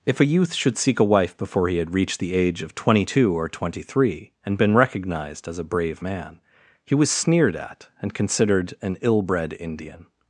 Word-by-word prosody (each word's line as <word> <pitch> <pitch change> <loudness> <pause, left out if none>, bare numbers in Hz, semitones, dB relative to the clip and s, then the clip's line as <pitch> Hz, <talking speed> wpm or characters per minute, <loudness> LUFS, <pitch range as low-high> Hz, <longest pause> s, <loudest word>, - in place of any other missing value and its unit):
If 135 -2 -1
a 145 - +7
youth 175 +4 +2
should 135 -9 0
seek 130 -3 +1
a - - +7
wife 100 -4 +3
before 95 -2 -1
he 90 -1 -1
had 85 0 -4
reached 95 0 -1
the 90 -1 -5
age 90 -2 0
of 80 - -12
twenty 110 -5 +3
two 115 -10 +2
or 80 0 -3
twenty 85 +1 -7
three, 135 -7 -1
and 100 0 -3
been 105 +2 +4
recognized 90 - 0
as 85 +1 -9
a - - -5
brave 85 +1 -4
man, 90 -3 -8 0.4
he - - -2
was 145 0 +4
sneered 165 - +3
at - - -13
and - - -6
considered 100 -2 +1
an 95 -2 -5
ill 110 -3 +2
bred 90 -5 -3
Indian. 80 -2 -12
95 Hz, 210 wpm, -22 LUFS, 85-115 Hz, 0.4 s, a